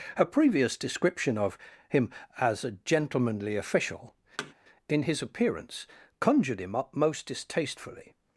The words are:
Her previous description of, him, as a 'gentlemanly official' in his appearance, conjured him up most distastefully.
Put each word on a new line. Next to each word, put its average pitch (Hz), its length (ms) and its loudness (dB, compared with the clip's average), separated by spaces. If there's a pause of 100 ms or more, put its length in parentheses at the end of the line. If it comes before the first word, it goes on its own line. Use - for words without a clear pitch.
(180)
Her - 80 6
previous 202 520 2
description 135 600 0
of, 101 220 -2 (280)
him, 127 240 2 (280)
as 113 240 2
a 123 80 -4
'gentlemanly 113 840 0
official' - 600 -2 (720)
in 151 140 2
his 151 200 -2
appearance, - 680 -4 (320)
conjured 143 400 4
him 95 160 -6
up - 180 -4
most 147 320 0
distastefully. - 880 -8 (240)